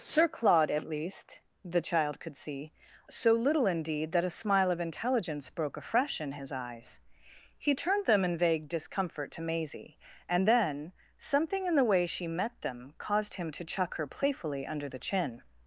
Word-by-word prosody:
Sir 325 +2 +8
Claude 215 - +4
at 150 +1 -2
least, 160 +4 -5 0.2
the 175 -1 0
child 155 -4 0
could 165 -3 -10
see; 145 +2 -6 0.4
so 230 -2 +5
little 265 +2 +3
indeed 160 -2 -1
that 175 0 +3
a 180 - 0
smile 195 -2 +3
of 175 -1 -1
intelligence 170 - -2
broke 155 -3 -4
afresh 250 - 0
in 140 -2 -4
his 140 -1 -6
eyes. 120 -3 -5 0.6
He 290 -1 +2
turned 390 +7 0
them 200 -4 +5
in 175 -2 -1
vague 165 -3 +2
discomfort 160 -1 -3
to 165 - -6
Maisie, 165 -2 -4 0.3
and 175 +2 +2
then 180 -9 +2 0.2
something 325 +7 +1
in 350 - +1
the 265 -6 +5
way 180 -3 +4
she 175 0 -2
met 185 +8 -3
them 125 +3 -7
caused 210 0 0
him 170 -4 -4
to 165 +3 -7
chuck 180 +2 -1
her 155 - -2
playfully 155 - -2
under 145 -2 -4
the 130 -1 -10
chin. 155 -12 -1
170 Hz, 180 wpm, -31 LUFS, 150-210 Hz, 0.6 s, Sir